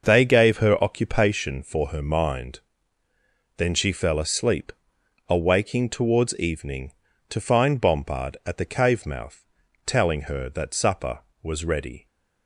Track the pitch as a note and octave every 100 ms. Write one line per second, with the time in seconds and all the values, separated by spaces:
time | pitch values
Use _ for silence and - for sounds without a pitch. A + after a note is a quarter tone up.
0 | - A2+ B2+ A#2 A2+ G#2+ G#2+ - G#2 -
1 | A2+ - G#2 G#2 - C2+ - D#2+ C#2+ D#2+
2 | C#2+ D#2+ D#2 C2 B1 - _ _ _ _
3 | _ _ _ _ _ - F2 E2+ G2+ F2+
4 | F2+ D#2 D#2 - A#2 F2 - - _ _
5 | _ _ - F2 E2+ F#2 G#2+ B2 B2 -
6 | A#2 A#2 A#2+ - E2+ D#2 C#2+ C2+ C2+ _
7 | _ _ _ A2 - A#2+ C3+ C#3 G2 D2+
8 | C2+ C2 C2+ - - - F2+ - B2+ A#2+
9 | D#2 C2 A1+ - _ _ _ _ - C3
10 | F2+ D2+ - C#2 B1+ D#2 D2+ - G#2+ F#2+
11 | B1+ A#1+ _ _ D#2+ D#2 E2 D2+ C#2 B1+
12 | _ _ _ _